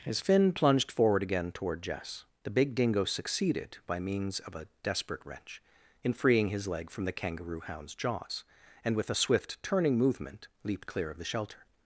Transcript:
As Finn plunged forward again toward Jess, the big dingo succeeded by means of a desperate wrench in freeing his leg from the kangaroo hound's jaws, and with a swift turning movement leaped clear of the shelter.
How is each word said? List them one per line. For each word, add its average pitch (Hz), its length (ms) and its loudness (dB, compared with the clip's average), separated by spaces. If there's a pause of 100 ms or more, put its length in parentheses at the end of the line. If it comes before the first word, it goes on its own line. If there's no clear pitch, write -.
As 113 160 -4
Finn 196 320 6
plunged 135 400 4
forward 107 300 6
again 92 300 0
toward 87 320 -4
Jess, - 420 -8 (180)
the - 60 -6
big 127 240 2
dingo 110 320 2
succeeded - 800 -4
by 87 140 -4
means 98 400 -4
of 90 160 -12
a 80 120 -10 (140)
desperate - 420 -4
wrench - 380 -14 (420)
in 123 100 0
freeing 117 360 4
his 101 180 -4
leg 82 220 -4
from 101 160 -6
the 92 60 0
kangaroo 85 480 -6
hound's 78 340 -10
jaws, - 500 -6 (400)
and 113 120 0
with 107 160 -2
a 110 40 0
swift - 460 2
turning 160 380 2
movement 120 480 0 (160)
leaped 101 240 -4
clear 82 240 -4
of 80 80 -12
the 85 40 -10
shelter. - 420 -6 (200)